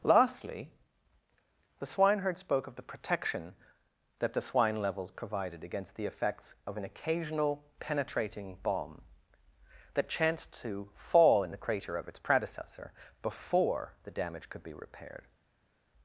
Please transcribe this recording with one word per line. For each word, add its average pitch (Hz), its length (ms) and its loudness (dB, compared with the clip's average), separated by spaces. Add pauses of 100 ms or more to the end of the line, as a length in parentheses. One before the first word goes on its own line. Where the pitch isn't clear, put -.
Lastly 151 680 4 (1080)
the 143 60 -4
Swineherd 196 520 4
spoke 135 280 0
of 123 100 -12
the - 60 -10
protection - 720 -4 (640)
that 117 160 0
the 120 80 0
swine 110 400 2
levels 95 300 -2
provided 95 520 -6
against 95 320 -8
the 104 120 -4
effects - 480 -4 (100)
of 101 100 -8
an 104 80 -4
occasional 151 800 -2 (160)
penetrating 110 840 -4
bomb 78 380 -4 (920)
that - 160 0
chanced 160 520 -2
to 101 340 -6
fall 139 480 8
in 90 100 -2
the 95 60 -8
crater 98 400 -4
of 80 100 -4
its - 120 -14
predecessor - 760 -2 (300)
before 110 720 -2 (100)
the 101 60 -12
damage 85 380 -6
could 92 140 -12
be 82 100 -12
repaired. - 560 -16 (760)